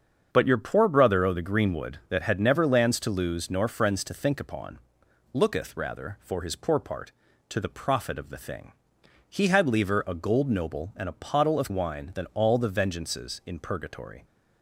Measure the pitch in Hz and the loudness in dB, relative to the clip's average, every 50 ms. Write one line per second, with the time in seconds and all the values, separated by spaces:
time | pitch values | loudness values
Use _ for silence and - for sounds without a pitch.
0 | _ _ _ _ _ _ _ 127 - 127 127 113 - - - 202 226 208 147 139 | _ _ _ _ _ _ _ 4 6 6 2 2 2 2 4 4 4 6 8 8
1 | 135 113 98 92 92 95 90 87 85 92 98 110 107 98 85 76 60 62 71 - | 8 8 6 4 4 2 2 0 -2 0 2 2 2 2 2 0 -4 -6 -10 -14
2 | _ _ 95 87 - - 101 92 104 120 143 165 165 143 127 123 120 117 120 - | _ _ -2 -2 0 0 0 2 4 4 4 4 4 4 4 4 4 4 2 0
3 | - 120 101 92 90 85 85 85 - - 92 92 107 117 - - 113 101 98 95 | -2 -2 0 0 0 0 0 -4 -4 -4 -2 -2 -2 -2 0 0 0 0 0 -2
4 | - - - - - 143 143 - - - - 69 53 50 - - _ _ _ _ | -6 -8 -10 -4 -2 -2 -2 -2 -6 -10 -8 -10 -10 -12 -14 -18 _ _ _ _
5 | _ _ _ _ _ _ - 131 196 220 - 90 - - - - 78 65 58 58 | _ _ _ _ _ _ 0 0 0 0 0 -4 -6 -6 -8 -6 -6 -6 -6 -8
6 | 65 80 104 _ _ - 98 87 78 82 80 - - - 160 123 - - 76 58 | -10 -12 -12 _ _ -6 -4 -4 -4 -6 -8 -6 0 0 0 0 0 -4 -10 -10
7 | - - _ _ _ _ _ _ _ _ - 113 98 90 - - - - 135 117 | -10 -16 _ _ _ _ _ _ _ _ -6 -4 -4 -4 -8 -6 -2 -2 -2 -2
8 | - - 78 71 71 69 69 - - - 67 52 - - _ _ _ _ _ _ | -2 -6 -8 -8 -8 -12 -14 -14 -10 -12 -12 -12 -14 -20 _ _ _ _ _ _
9 | _ _ _ _ _ _ - - 202 185 185 202 190 135 110 110 104 90 101 104 | _ _ _ _ _ _ -2 0 2 4 4 4 4 4 2 2 2 2 0 -2
10 | - - 90 82 82 101 110 131 147 139 110 90 82 76 67 73 82 101 - - | -2 -4 -6 -6 -2 0 0 0 2 0 0 -2 -2 -4 -6 -8 -8 -8 -8 -8
11 | 101 85 - _ - - - 147 147 156 156 135 135 - 101 92 90 82 76 73 | -8 -8 -8 _ -10 -2 0 2 2 2 0 -2 -2 -2 -2 -2 -2 -4 -4 -8
12 | 73 82 - - 85 - _ 104 110 110 120 123 120 107 92 104 98 98 85 87 | -12 -10 -8 -10 -10 -8 _ 0 2 4 4 2 0 -2 0 0 -2 -2 -2 -6
13 | 80 - - - 62 60 - - _ 90 90 80 - - 101 82 - - - - | -8 -8 -8 -10 -8 -12 -14 -14 _ -10 -10 -10 -6 -8 -6 -6 -6 -10 -12 -14
14 | 57 53 55 - - _ _ _ _ _ _ _ | -14 -14 -14 -18 -20 _ _ _ _ _ _ _